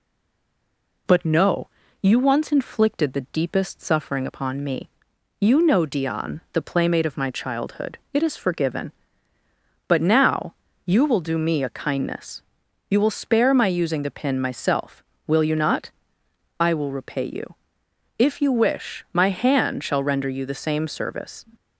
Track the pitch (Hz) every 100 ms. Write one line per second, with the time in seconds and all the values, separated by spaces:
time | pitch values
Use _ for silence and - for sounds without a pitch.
0 | _ _ _ _ _ _ _ _ _ _
1 | - 180 160 156 196 131 - _ _ _
2 | 190 240 269 285 311 285 - - 220 -
3 | 143 139 131 156 165 196 190 - - 156
4 | - 135 131 - 131 135 143 131 - _
5 | _ _ _ _ 202 285 339 202 151 -
6 | 135 107 - 151 _ 165 - 175 170 170
7 | 156 - 135 - 131 117 123 - 50 -
8 | _ 285 320 - 190 170 135 - - _
9 | _ _ _ _ _ _ _ _ _ 165
10 | 165 240 214 - 165 _ _ _ - 202
11 | 294 214 160 160 160 156 131 - 151 139
12 | - - - - _ _ _ _ _ 202
13 | 214 - - 226 254 269 208 175 165 156
14 | 143 - 143 131 131 127 - 147 - -
15 | _ _ - 160 156 156 156 - - _
16 | _ _ _ _ _ _ 170 160 143 135
17 | - - 123 - - - _ _ _ _
18 | _ - 277 - 285 247 208 - - -
19 | - 175 196 185 247 277 135 113 - 139
20 | 139 139 135 131 135 139 156 151 160 -
21 | 107 - - - - - _